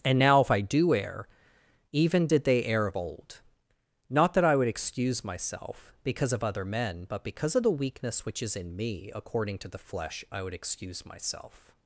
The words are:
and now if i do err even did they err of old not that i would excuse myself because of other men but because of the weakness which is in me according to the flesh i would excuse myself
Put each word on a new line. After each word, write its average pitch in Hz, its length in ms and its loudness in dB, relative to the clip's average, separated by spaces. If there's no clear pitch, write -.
and 131 160 4
now 139 220 8
if 127 100 4
i 107 120 4
do 147 320 2
err 95 340 -4
even 160 360 4
did 151 180 4
they 123 200 4
err 110 220 2
of 95 120 -4
old - 440 -10
not 156 260 4
that 180 100 6
i 156 100 6
would 131 140 4
excuse 123 560 -4
myself - 720 -10
because 127 280 -2
of 117 120 -2
other 98 200 -4
men 95 440 -4
but 101 160 -8
because 151 300 -4
of 247 80 4
the 233 80 2
weakness 135 540 -6
which - 180 -6
is 107 140 -6
in 87 200 -8
me 101 380 -6
according 107 440 -6
to 92 100 -12
the - 100 -12
flesh - 520 -8
i 98 120 -8
would 92 120 -8
excuse - 500 -10
myself - 680 -12